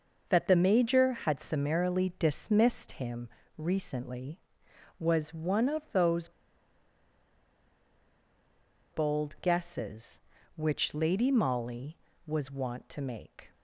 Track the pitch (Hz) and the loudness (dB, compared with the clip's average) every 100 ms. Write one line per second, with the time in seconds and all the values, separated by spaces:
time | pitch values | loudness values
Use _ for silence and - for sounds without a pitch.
0 | _ _ _ 175 - 175 180 226 233 254 | _ _ _ 2 6 4 6 4 4 4
1 | 262 240 - 143 - 147 143 165 180 180 | 4 0 -2 -2 -2 -2 0 0 0 0
2 | 185 - 160 - - 208 240 - - - | -2 2 0 0 2 4 4 2 -8 -6
3 | 120 120 120 - _ - 156 190 - 127 | -6 -6 -10 -16 _ -8 -2 -2 -2 -6
4 | 117 123 131 165 _ _ _ - - _ | -6 -8 -10 -12 _ _ _ -20 -20 _
5 | 165 165 151 160 165 208 247 302 - 190 | 0 0 -2 -6 -2 0 0 -2 -2 2
6 | 170 170 165 _ _ _ _ _ _ _ | 2 2 -4 _ _ _ _ _ _ _
7 | _ _ _ _ _ _ _ _ _ _ | _ _ _ _ _ _ _ _ _ _
8 | _ _ _ _ _ _ _ _ _ - | _ _ _ _ _ _ _ _ _ -2
9 | 151 151 151 - 175 175 - - 107 110 | 0 0 -4 -4 0 0 -2 -8 -8 -8
10 | - - _ _ _ - 156 147 - 151 | -14 -16 _ _ _ -4 -2 0 -2 0
11 | 160 190 254 262 143 123 120 120 135 - | 0 2 2 2 2 0 -4 -8 -10 -14
12 | _ _ - 151 139 135 127 120 - - | _ _ -4 -4 -4 -6 -6 -6 -10 -8
13 | 135 113 76 - - _ | -6 -6 -12 -20 -20 _